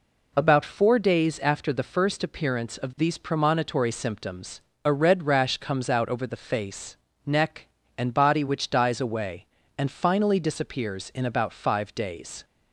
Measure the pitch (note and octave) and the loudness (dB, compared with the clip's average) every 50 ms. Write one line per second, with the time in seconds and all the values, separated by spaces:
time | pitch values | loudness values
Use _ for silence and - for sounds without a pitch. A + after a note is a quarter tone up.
0 | _ _ _ _ _ _ _ C#3+ D3+ D#3+ D3+ D3 - - - - G3+ G#3+ B3 A#3+ | _ _ _ _ _ _ _ 2 6 6 6 6 4 -2 0 2 4 6 6 4
1 | F#3+ G3+ F3 E3 D#3+ D#3+ D3 - C#3 D3 D3 - - D#3+ C3 B2+ B2 - - F3+ | 4 4 4 4 2 0 -2 0 0 0 0 0 -2 -2 -2 -2 -4 -2 0 0
2 | F#3 G3+ - - - D#3 - - D#3+ C3+ B2+ A#2+ A#2 A2+ - - - C3 B2+ - | 0 0 0 -2 -6 -6 -4 -4 -2 -2 0 -2 -4 -6 -8 -8 -8 -8 -2 -2
3 | D#3 E3+ E3 - - - E3 D#3 D3+ D3+ D#3+ E3 D3+ - - C#3+ B2 A#2 A2+ - | -2 -2 -2 -6 -6 -4 0 2 2 2 2 0 -2 -2 0 0 0 0 -2 -2
4 | - A#2+ G#2 - - G2+ F2+ F2+ F#2+ - - - _ _ _ _ _ D3 C#3+ C#3 | -4 -4 -4 -4 -8 -10 -10 -10 -12 -14 -16 -18 _ _ _ _ _ 0 2 4
5 | D#3 E3+ G3 F#3 D3 D3 C#3 C3+ C3 B2+ - - - - C#3+ C3 B2 - B2+ A#2 | 4 4 4 4 2 2 2 2 2 2 -2 -6 -4 -4 -2 -2 0 0 0 0
6 | A#2 - B2+ A#2+ C3 A#2 B2 - - - C3+ A#2 G#2 G2 - - - - - _ | 0 0 -2 -4 -4 -8 -8 -12 -6 -4 -4 -4 -4 -6 -10 -12 -14 -16 -18 _
7 | _ _ _ _ _ C#3+ C#3+ D3+ D#3+ D#3 _ - - _ _ _ _ _ _ - | _ _ _ _ _ -2 0 0 0 0 _ -18 -20 _ _ _ _ _ _ -4
8 | B2 B2 A#2+ D3 C#3+ C#3+ D3+ D#3 C#3+ C3+ C#3 - - - - B2+ B2 B2 B2 - | -4 -2 2 4 4 4 4 2 0 -2 -2 -4 -2 0 2 2 2 2 0 -2
9 | C3+ A#2 G#2 G#2 G#2 F#2+ F2 F2+ _ _ _ _ _ _ _ - C#3 C#3 - - | -4 -4 -2 -4 -4 -4 -8 -12 _ _ _ _ _ _ _ -4 -4 -4 -4 0
10 | - F3 F#3 G#3 G#3 G#3 G3+ F#3+ D3+ D#3+ - - D3+ _ - C3+ A#2 G#2 F#2+ F#2+ | 0 2 2 2 2 2 0 0 0 -2 -4 -4 -8 _ -6 -6 -6 -6 -6 -8
11 | - - _ B2+ B2+ B2 A2+ B2+ A2+ G#2 - - - C#3+ A2 G#2 G#2+ - _ - | -12 -10 _ -4 -4 -2 0 -2 -2 -2 -4 -4 -2 -2 0 0 -4 -6 _ -6
12 | G#2+ F#2+ E2+ E2 - - - - - _ _ _ _ _ | -6 -6 -6 -10 -12 -14 -16 -16 -18 _ _ _ _ _